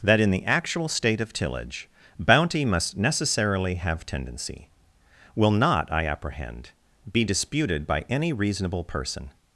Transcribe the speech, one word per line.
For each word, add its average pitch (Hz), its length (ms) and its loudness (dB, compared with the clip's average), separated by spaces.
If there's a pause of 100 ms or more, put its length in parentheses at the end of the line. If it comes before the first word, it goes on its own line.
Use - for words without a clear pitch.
That 107 160 6
in 107 120 4
the 92 140 0
actual 160 420 0
state 110 340 0
of 110 120 -6
tillage 62 560 -6 (300)
bounty 147 460 4
must 92 320 0
necessarily 101 760 0
have 82 300 -4
tendency, 64 640 -8 (640)
will 107 160 6
not, 110 400 2
I 80 140 0
apprehend, 64 680 -8 (400)
be 117 120 4
disputed 95 640 -2
by 76 220 -2
any 151 240 -2
reasonable 98 500 -2
person. 69 480 -8 (240)